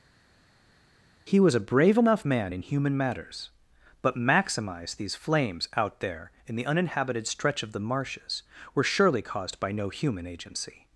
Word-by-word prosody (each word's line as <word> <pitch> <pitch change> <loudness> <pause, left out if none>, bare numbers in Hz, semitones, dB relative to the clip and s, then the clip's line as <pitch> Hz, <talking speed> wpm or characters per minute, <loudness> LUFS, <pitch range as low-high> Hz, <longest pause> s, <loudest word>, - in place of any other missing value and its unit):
He 195 - +5
was 180 -7 +7
a 105 -5 0
brave 165 - +6
enough 225 -8 +5
man 120 -10 0
in 90 0 -7
human 140 +4 0
matters, 130 -4 -4 0.5
but 130 -1 +1
maximize 120 - +1
these 100 -5 -5
flames 130 - -1
out - - 0
there - - -7 0.2
in 115 - -8
the 120 +2 -4
uninhabited 140 -8 -1
stretch 145 +3 0
of 110 -2 -11
the - - -5
marshes 125 +5 -4 0.3
were - - +2
surely - - +4
caused - - -7
by 95 - -2
no 100 -1 -4
human 100 - -3
agency. 85 -2 -9
125 Hz, 160 wpm, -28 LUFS, 105-145 Hz, 0.5 s, was